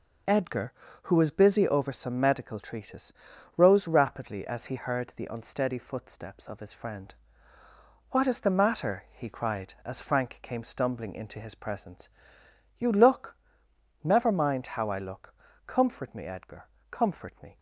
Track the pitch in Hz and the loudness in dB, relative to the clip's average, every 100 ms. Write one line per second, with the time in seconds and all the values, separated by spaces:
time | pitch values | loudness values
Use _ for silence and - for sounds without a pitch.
0 | _ _ - 208 180 110 110 _ - - | _ _ 0 0 2 -6 -6 _ -20 -20
1 | - 170 156 - 196 196 190 147 139 - | 2 4 4 6 6 6 4 2 0 -4
2 | 127 123 135 139 - 107 - 113 - - | -4 2 2 2 -4 -12 -8 -10 -10 -10
3 | - _ - - - - 180 202 175 156 | -10 _ -20 -20 -12 6 8 8 6 4
4 | 139 - - 101 - 117 - 131 - 123 | 4 -2 -10 -8 -6 -6 -4 -6 -4 -4
5 | 120 - - 117 - - 131 123 - 127 | -6 -10 -10 -6 -6 -2 -2 -4 -6 -8
6 | - - 92 - - 104 107 - 117 101 | -8 -10 -10 -12 -14 -12 -12 -10 -10 -10
7 | 98 - _ _ _ - - - _ _ | -12 -20 _ _ _ -20 -20 -20 _ _
8 | _ 254 262 233 202 185 208 226 120 95 | _ -2 0 0 0 2 0 0 -4 -6
9 | - - 117 - 117 104 95 - - - | -12 -14 -12 -6 -4 -4 -8 -14 -6 -6
10 | - 143 123 - - 120 - - 127 120 | 0 -2 -2 -10 -10 -6 -6 -2 -2 -2
11 | 110 - 107 110 110 - - 101 92 92 | -8 -10 -10 -10 -10 -10 -8 -8 -10 -12
12 | - _ - - - _ _ _ 240 202 | -14 _ -20 -20 -20 _ _ _ 0 6
13 | 240 254 - - _ _ _ _ _ _ | 6 6 -12 -20 _ _ _ _ _ _
14 | 151 220 233 190 147 135 - - 110 98 | 2 2 4 2 0 0 -4 -4 -4 -4
15 | 95 95 - _ _ _ - - 254 - | -6 -12 -18 _ _ _ -6 0 0 -2
16 | 135 110 78 92 - - - _ _ - | -12 -10 -10 -10 -12 -20 -20 _ _ -2
17 | 214 - 87 _ 85 - | -2 -2 -14 _ -20 -20